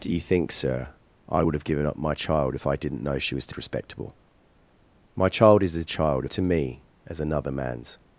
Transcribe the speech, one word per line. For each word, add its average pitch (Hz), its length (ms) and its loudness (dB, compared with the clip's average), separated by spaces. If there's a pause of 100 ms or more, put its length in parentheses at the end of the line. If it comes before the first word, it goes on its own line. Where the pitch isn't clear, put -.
"Do 92 100 -4
you 85 80 2
think, 87 320 2
sir, 64 380 -2 (400)
I 80 160 2
would 82 120 2
have 76 120 -4
given 76 200 0
up - 120 -2
my 76 160 -2
child 71 420 0
if 65 100 -8
I 71 120 2
didn't 67 260 -6
know 69 160 -2
she - 160 -4
was 65 120 -4
to - 80 -12
respectable? - 640 -8 (960)
My 95 140 4
child 104 340 8
is 85 140 -2
as 82 80 -2
child 71 420 0
to 67 160 -4
me 80 440 0 (220)
as - 140 -8
another 76 320 -2
man's." 62 460 -8 (200)